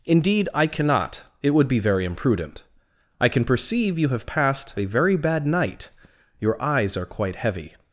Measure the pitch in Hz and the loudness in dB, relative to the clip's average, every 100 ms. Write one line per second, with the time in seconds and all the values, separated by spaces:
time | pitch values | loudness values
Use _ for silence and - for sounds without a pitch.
0 | - 165 170 208 190 - 160 - 147 127 | 4 2 4 0 0 0 -2 0 0 0
1 | - - - _ 143 151 135 123 104 95 | -2 -10 -20 _ 2 4 4 2 2 2
2 | 92 85 135 95 78 - _ _ _ _ | 0 0 0 0 -2 -12 _ _ _ _
3 | _ _ 123 131 120 123 - 233 214 165 | _ _ 0 2 2 0 0 0 0 0
4 | 147 120 - - 139 135 - - 98 113 | -2 -2 -4 -2 0 -2 -6 -6 -2 0
5 | 180 185 160 160 147 175 117 - - _ | 2 2 0 -2 0 0 -2 -6 -18 _
6 | - _ _ _ 107 - 139 143 101 92 | -20 _ _ _ -2 0 0 0 0 -2
7 | 87 - 98 90 117 90 76 _ _ | -8 -4 -4 -2 -4 -4 -12 _ _